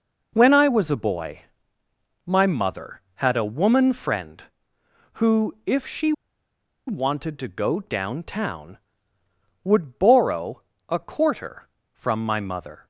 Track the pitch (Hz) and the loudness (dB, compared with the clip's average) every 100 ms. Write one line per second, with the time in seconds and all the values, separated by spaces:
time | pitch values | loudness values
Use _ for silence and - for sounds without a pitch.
0 | _ _ _ 214 254 285 294 233 156 131 | _ _ _ 4 6 6 4 2 0 -2
1 | 107 87 80 76 _ _ _ _ _ _ | -2 -4 -8 -12 _ _ _ _ _ _
2 | _ _ - 190 196 139 95 90 - - | _ _ -2 2 2 2 -2 -4 -14 -18
3 | _ - 131 120 107 123 202 254 262 247 | _ -2 0 0 -2 0 2 4 2 0
4 | - 104 80 80 - _ _ _ _ _ | -2 -4 -4 -18 -20 _ _ _ _ _
5 | _ - 226 220 214 - - 269 - - | _ -2 2 2 -2 -6 -4 -4 -4 -4
6 | 311 302 _ _ _ _ _ _ - 156 | -2 -2 _ _ _ _ _ _ -10 -4
7 | 131 143 165 147 120 95 104 175 - 101 | -2 -2 -6 -8 -10 -4 -2 -2 -4 -6
8 | 95 139 - 208 185 80 76 92 _ _ | -4 -6 -8 -6 -6 -8 -14 -20 _ _
9 | _ _ _ _ _ _ 185 208 147 _ | _ _ _ _ _ _ 0 0 0 _
10 | 202 254 139 85 87 131 _ _ _ 170 | 6 6 4 -2 -6 -10 _ _ _ -6
11 | - - 311 - 69 - _ _ _ _ | -6 0 0 0 -10 -16 _ _ _ _
12 | 127 110 110 107 98 90 76 76 | -4 -2 -2 -4 -4 -8 -10 -20